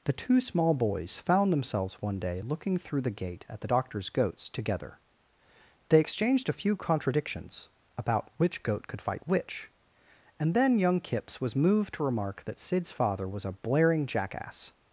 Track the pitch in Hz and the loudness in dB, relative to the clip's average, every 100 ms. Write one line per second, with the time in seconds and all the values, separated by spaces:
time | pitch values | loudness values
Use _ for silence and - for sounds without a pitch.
0 | - - - 254 247 170 165 143 113 90 | -2 -4 2 2 2 2 2 4 2 0
1 | 87 - - 185 202 156 - 104 95 - | -2 -4 2 4 4 2 2 0 -2 -4
2 | 104 98 92 90 110 156 196 185 - 143 | -4 -2 -2 -4 -4 -6 -2 -4 -2 -2
3 | 127 101 92 87 - - - 123 - 107 | -2 -4 -6 -8 -12 -10 0 0 0 -6
4 | 95 - 104 - - - 113 95 - - | -2 0 0 0 -8 -6 -2 -2 -4 -14
5 | _ _ _ _ _ _ _ _ _ 156 | _ _ _ _ _ _ _ _ _ 4
6 | 156 - 226 262 - - 196 202 - 156 | 4 -2 2 2 0 -2 -2 -2 0 0
7 | - 143 - - - - - _ _ - | 2 -2 -2 -10 -10 -14 -16 _ _ -6
8 | 110 113 - - 175 - - 104 - - | 0 0 -2 0 0 0 -2 -4 -4 -6
9 | - 98 - 185 - - - _ _ _ | -6 -6 -2 -2 -2 -12 -14 _ _ _
10 | _ _ _ _ 156 202 262 233 180 180 | _ _ _ _ 0 4 4 4 4 2
11 | - 113 - - 127 127 165 214 202 - | 0 -4 -4 -4 -2 4 4 4 0 -2
12 | 143 117 101 - - - - 185 170 - | 0 0 -2 -6 -10 -6 -2 -2 -2 0
13 | 113 98 95 101 98 95 110 143 165 160 | 0 0 -4 -4 -6 -6 0 4 4 4
14 | 139 107 98 - - - - _ _ | 0 -2 -2 -8 -8 -8 -8 _ _